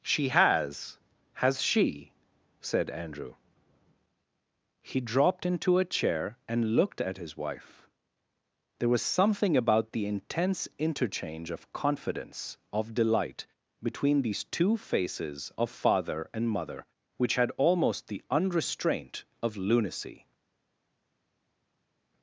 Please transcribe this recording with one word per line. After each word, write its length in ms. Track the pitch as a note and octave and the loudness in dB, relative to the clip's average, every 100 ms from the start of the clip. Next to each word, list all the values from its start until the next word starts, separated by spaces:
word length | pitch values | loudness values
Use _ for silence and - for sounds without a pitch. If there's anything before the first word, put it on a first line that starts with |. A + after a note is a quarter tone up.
"She 280 | - - C3+ | -2 -2 2
has, 680 | C#3+ F3+ E2+ D2 D2 - - _ _ _ | 6 6 4 0 -6 -14 -16 _ _ _
has 280 | - C3 C3+ | 0 0 2
she?" 520 | - A3+ C#3+ D2 D2 _ _ _ _ _ | 0 2 2 -2 -16 _ _ _ _ _
said 300 | - G#2 D#2+ | -2 -2 0
Andrew. 460 | D2+ E2+ D2 C2 - _ _ _ _ _ _ _ _ _ _ _ _ _ _ | -4 -8 -8 -10 -14 _ _ _ _ _ _ _ _ _ _ _ _ _ _
He 180 | - C3+ | -6 -4
dropped 460 | A#2 A#2+ D#3 F#3 | 0 4 2 2
into 320 | F3+ F3+ - F3+ | -2 0 2 2
a 80 | |
chair 520 | F3+ - A2 D#2+ F2+ - - | 2 0 0 0 -2 -6 -4
and 280 | A#2 A2 | 0 2
looked 240 | A#2+ G3 - | 2 2 0
at 180 | F#2 F2+ | -4 -4
his 200 | E2 - | -10 -6
wife. 500 | D2+ C#2 - - _ _ _ _ _ _ _ _ _ _ | -6 -6 -14 -20 _ _ _ _ _ _ _ _ _ _
There 120 | A#2+ | 0
was 120 | A#2+ | 2
something 560 | - - G#3 G3+ G3 C#3+ | 0 2 2 2 2 2
about 340 | A#2 A2 A2 | 4 2 2
the 140 | A#2 G#2 | -4 -2
intense 600 | G2+ _ - F#3 F#3+ - - | -4 _ -2 -2 -2 -6 -4
interchange 720 | D#3 D3+ A#2+ - E2+ D#2+ E2 | -2 0 -2 -2 -8 -8 -6
of 220 | E2+ - | -8 -8
confidence 840 | - C#3+ C#3+ - - C2 - - - _ | -4 -2 -2 -4 -6 -8 -12 -14 -14 _
of 220 | G#2+ A2 | -4 -2
delight 520 | A2+ A2+ A2 D2+ - - _ _ _ | 0 2 2 0 -8 -18 _ _ _
between 400 | A#2 - C#3+ D3 | -6 0 2 4
these 240 | A#2 G2+ - | 2 -4 -6
two 320 | - F#3 A3 | 0 0 0
faces 760 | - G#2+ F2+ - D#2 C#2+ - - | 0 -2 -2 -4 -6 -6 -12 -4
of 140 | A#2+ | -4
father 580 | - A#2+ F#2+ E2+ D#2 E2 | 2 2 4 0 -6 -6
and 160 | A2+ A#2 | -4 -2
mother 360 | G2+ D2 C#2 - _ _ - | -2 -4 -8 -12 _ _ -2
which 200 | B2 | 0
had 160 | - A#2+ - | 2 0 2
almost 520 | D3 F3+ C3 G#2 - | 2 4 2 0 -8
the 120 | G#2 _ | -10 _
unrestraint 920 | D3+ F#3+ F3 - - E3+ G2+ C#2 - - _ | 0 2 0 -2 -2 -2 -2 -6 -16 -16 _
of 140 | A2+ | -6
lunacy. 720 | G#2 F#2+ A#2 G2+ - - - _ _ _ _ _ _ _ _ _ _ _ _ _ _ _ _ _ _ _ _ | -2 2 2 2 -6 -12 -14 _ _ _ _ _ _ _ _ _ _ _ _ _ _ _ _ _ _ _ _